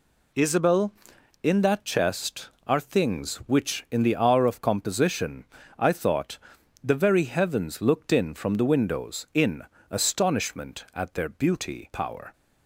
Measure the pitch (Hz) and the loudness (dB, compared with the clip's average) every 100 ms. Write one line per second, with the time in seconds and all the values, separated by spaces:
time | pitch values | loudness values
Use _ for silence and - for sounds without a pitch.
0 | _ _ _ - 151 170 175 180 208 _ | _ _ _ -2 0 2 4 2 0 _
1 | - - _ _ 151 196 196 208 - - | -20 -20 _ _ 2 4 4 0 0 2
2 | 87 - - - - _ - 143 - 202 | 2 0 -8 -10 -20 _ -2 -2 2 0
3 | 147 82 69 - - 135 - - - 120 | 2 -2 -6 -10 0 0 0 -10 -4 2
4 | 117 92 117 127 123 - - 101 104 95 | 2 4 4 4 2 0 0 0 -2 0
5 | 170 - 80 67 - - - - 135 180 | 0 0 -6 -6 -18 -20 -20 0 0 2
6 | 98 76 - - - - _ _ 127 139 | 0 0 -4 -16 -20 -20 _ _ -2 2
7 | 202 190 135 165 185 127 80 - 110 160 | 4 2 0 -2 0 0 -4 0 0 0
8 | - 151 85 78 101 104 123 147 101 71 | 2 0 0 -4 -2 0 2 2 0 -2
9 | 58 - - 156 139 73 - _ _ 101 | -6 -14 -4 0 0 -2 -14 _ _ -4
10 | - - 185 127 - - 69 - - - | -4 0 0 0 -4 -8 -14 -14 -14 -8
11 | 92 - 80 - 147 185 - 64 - - | -8 -6 -8 -2 -2 -2 -6 -10 -12 -8
12 | 67 - - _ _ _ | -8 -10 -16 _ _ _